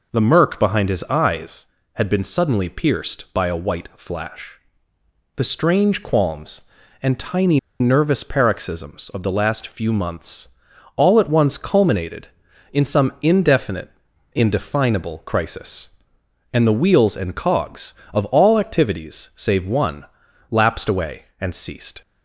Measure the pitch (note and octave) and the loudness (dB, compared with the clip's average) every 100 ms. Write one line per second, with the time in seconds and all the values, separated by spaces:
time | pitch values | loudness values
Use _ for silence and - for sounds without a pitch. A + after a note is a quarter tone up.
0 | _ A#2+ A2 E3+ D3 - G2+ G#2+ G2 F#2 | _ 0 4 4 4 2 0 2 0 -2
1 | - C#3 C#3 E2 D#2+ - - _ _ - | -2 0 0 -2 -8 -18 -20 _ _ -4
2 | G2 G2+ F#2+ - E3+ G#2+ F2+ - D#3 F2+ | 0 0 -2 -2 0 0 -2 -2 -2 0
3 | - - - G2+ F2+ E2+ F#2+ F2 - _ | -4 -12 -6 -2 -2 -2 -4 -4 -8 _
4 | - E2 D#2+ - - - _ _ _ _ | -10 -8 -8 -14 -20 -20 _ _ _ _
5 | _ _ _ - C3+ - D#3+ F#3+ G#3 F#3+ | _ _ _ -4 -4 0 0 2 2 -2
6 | - A#2 F2+ D2+ D#2 - _ _ _ _ | -2 0 0 -4 -12 -14 _ _ _ _
7 | C3 B2+ - F#3 F#3 D3 _ _ A#2+ C3+ | -4 -4 -4 0 2 2 _ _ 2 2
8 | D3+ C3+ - C#3+ A#2+ G2 - E2 D#2 - | 2 -2 -2 0 2 0 -6 -8 -10 -14
9 | - G2 F#2 G2 G#2+ A2 - - A2 G#2+ | -10 -6 -2 0 0 -2 -8 -6 -2 0
10 | F2 E2+ - - - _ _ - - - | -2 -6 -10 -12 -14 _ _ -20 -12 2
11 | D3+ A3+ E3 D#3 C#3+ - - G3 F#3 G2+ | 4 4 4 2 2 0 0 2 4 2
12 | E2 - - _ _ _ _ C#3+ C#3+ D3+ | -2 -12 -18 _ _ _ _ -2 2 2
13 | C3+ - D3+ F#3+ D#3+ C3+ - F2+ - _ | 2 0 2 4 4 2 0 -8 -10 _
14 | _ _ _ - A2+ G2 - C#3+ B2+ G#2 | _ _ _ 0 2 2 -2 0 0 0
15 | E2+ D#2 - G2+ E2 - - - - _ | -4 -10 -4 -2 -2 -10 -12 -12 -14 _
16 | _ _ _ _ _ - A2+ G#2+ F#3 E3 | _ _ _ _ _ 0 2 2 4 6
17 | G#2+ - F#2 - F3+ D3 D2+ - - - | 4 0 -6 -4 0 0 -2 -10 -14 -16
18 | - - G2+ C#3+ G3 A3 G#3 - A#2+ E2 | -4 -4 0 4 4 4 0 0 0 0
19 | D#2 - - - - G2 F2+ B2+ G#2+ D2 | -8 -14 -14 -6 0 0 0 -2 -2 -4
20 | - _ _ _ _ A2 A2 - - F#2 | -18 _ _ _ _ 2 2 0 -2 -2
21 | D#2 B1 _ _ F#2 - - D2 - - | -4 -8 _ _ -6 -6 -8 -10 -14 -14
22 | _ _ | _ _